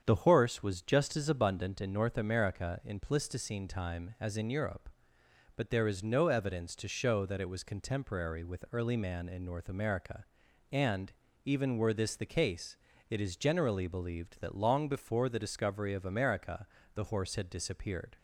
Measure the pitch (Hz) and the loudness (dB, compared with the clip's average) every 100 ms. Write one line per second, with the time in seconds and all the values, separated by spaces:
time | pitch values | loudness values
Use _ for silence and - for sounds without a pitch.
0 | - 107 - 170 120 - 101 92 - 143 | 6 6 8 8 8 0 -4 -4 4 4
1 | 143 156 143 135 104 92 95 98 98 98 | 4 -2 -2 2 2 2 -4 -4 -4 0
2 | 117 - 107 117 98 - 87 90 - 101 | 0 0 0 2 2 0 -6 -6 -6 -8
3 | - 147 - 127 - 104 95 98 87 85 | -2 -2 -2 -6 -6 -6 -4 -4 -4 -4
4 | 87 113 110 104 110 139 120 - - - | -8 -6 -4 -2 -2 -2 -4 -6 -14 -20
5 | _ _ _ _ - - 113 117 110 95 | _ _ _ _ -16 -8 0 2 2 0
6 | 107 123 170 120 98 90 85 - 98 - | 0 4 4 2 0 -4 -6 -10 -8 0
7 | 127 107 95 95 92 92 - 101 - 135 | 2 2 0 -2 -4 -6 -6 -8 -4 -6
8 | 131 95 85 82 85 90 - 120 117 120 | -2 -4 -2 -4 -6 -10 -6 -4 0 0
9 | 92 87 87 90 90 85 - 95 107 95 | -2 -4 -6 -6 -6 -6 -6 -2 0 0
10 | - - - _ _ _ _ 135 135 95 | -4 -14 -14 _ _ _ _ 0 2 0
11 | 95 - _ _ - 143 135 117 110 107 | -4 -12 _ _ -2 2 2 4 2 4
12 | 110 - 139 165 143 85 - - _ _ | 0 -2 -2 2 0 0 -10 -16 _ _
13 | _ 110 101 87 143 175 139 98 90 90 | _ -2 -2 2 2 4 2 2 -2 -2
14 | 87 85 85 - - 98 110 139 151 135 | -4 -6 -8 -8 -8 0 4 4 2 -4
15 | - 117 127 113 104 - 107 101 101 98 | 0 0 2 0 -4 -2 -2 0 -2 -2
16 | 92 101 131 95 - 85 101 - - - | -2 0 2 0 -4 -10 -10 -18 -10 -8
17 | 101 104 92 - 90 117 - 92 110 87 | -2 -2 -2 -4 -4 -6 -6 -6 -4 -4
18 | - - | -6 -16